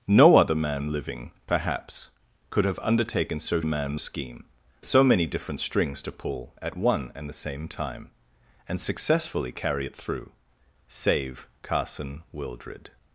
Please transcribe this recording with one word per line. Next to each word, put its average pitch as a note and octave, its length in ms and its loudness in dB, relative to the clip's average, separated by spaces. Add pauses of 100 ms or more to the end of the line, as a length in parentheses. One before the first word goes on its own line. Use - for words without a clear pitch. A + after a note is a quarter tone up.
No C3+ 280 10
other F2 200 6
man D2 360 -2
living, C#2 400 -6 (160)
perhaps, E2 600 -4 (400)
could F#2+ 160 2
have F#2+ 160 0
undertaken G#2+ 580 0
so E2 240 0
man D2 360 -2
a D2 40 -2
scheme, B1+ 460 -6 (420)
so B3+ 180 4
many A2 220 4
different - 340 -6
strings D2+ 440 -2
to D#2 80 -6
pull C2 500 -8
at E2 160 -6
one F2+ 380 -2
and D2 120 -10
the C#2+ 60 -8
same D2 340 -6
time, A#1+ 420 -8 (580)
and F#2 120 -2
successfully F#2 720 0
carry C#2 340 -4
it C2 100 -10
through, B1 360 -8 (560)
save C#2 600 -2 (140)
Carson C#2+ 680 -4
Wildred. A#1+ 600 -10 (220)